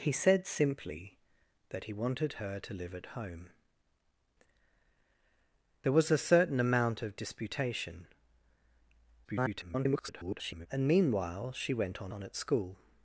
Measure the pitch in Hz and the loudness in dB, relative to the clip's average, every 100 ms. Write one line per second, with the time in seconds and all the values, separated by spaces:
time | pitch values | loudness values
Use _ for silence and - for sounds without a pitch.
0 | 151 131 190 190 - - 143 135 - 80 | 0 4 4 4 0 0 2 2 -8 -10
1 | 95 _ _ _ _ _ _ 98 110 104 | -12 _ _ _ _ _ _ -10 -8 -4
2 | 120 127 151 - 101 98 - 95 87 92 | -2 -2 -4 -4 -6 -6 -8 -8 -8 -10
3 | - 127 101 85 90 _ _ _ _ _ | -10 -8 -8 -10 -14 _ _ _ _ _
4 | _ _ _ _ _ _ _ _ _ _ | _ _ _ _ _ _ _ _ _ _
5 | _ _ _ _ _ _ _ _ 131 147 | _ _ _ _ _ _ _ _ 4 4
6 | 151 - - 170 180 135 123 123 117 110 | 6 2 6 6 6 2 4 4 4 0
7 | 110 - 110 - 107 - 127 113 - 85 | -6 -8 -10 -8 -6 -2 -2 -2 -8 -10
8 | 87 _ _ _ _ _ _ _ _ _ | -16 _ _ _ _ _ _ _ _ _
9 | _ - - 110 127 101 87 131 135 139 | _ -20 -6 -2 -2 -4 -6 -2 0 0
10 | - - 90 - - 82 82 135 135 180 | -4 -8 -8 -6 -6 -10 -6 0 4 6
11 | 165 104 87 90 123 - - 120 92 - | 6 4 0 -4 -6 -6 -2 0 0 -4
12 | 95 101 101 - - 131 92 95 _ _ | -8 -8 -8 -10 0 0 0 -10 _ _